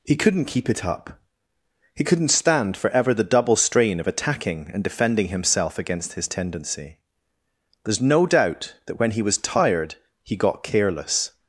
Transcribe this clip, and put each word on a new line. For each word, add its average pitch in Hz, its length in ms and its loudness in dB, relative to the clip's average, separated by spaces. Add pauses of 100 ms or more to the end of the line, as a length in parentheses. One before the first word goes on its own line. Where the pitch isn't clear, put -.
He 147 120 2
couldn't 185 300 2
keep - 240 -2
it 110 140 -2
up. - 360 -6 (720)
He - 100 -4
couldn't 165 260 2
stand 131 480 2
for - 140 0
ever 127 220 2
the 110 100 0
double 120 320 4
strain 107 440 2
of 82 80 -2
attacking 85 680 -4
and 98 100 -4
defending 107 440 0
himself 90 500 -2
against 87 360 -6
his 85 140 -6
tendency. 82 720 -8 (880)
There's 107 180 -2
no 151 240 4
doubt 131 500 2 (120)
that - 140 -6
when 113 120 2
he 110 100 -2
was 101 160 0
tired 87 580 0 (260)
he - 140 -6
got - 280 0
careless. 95 680 -2 (160)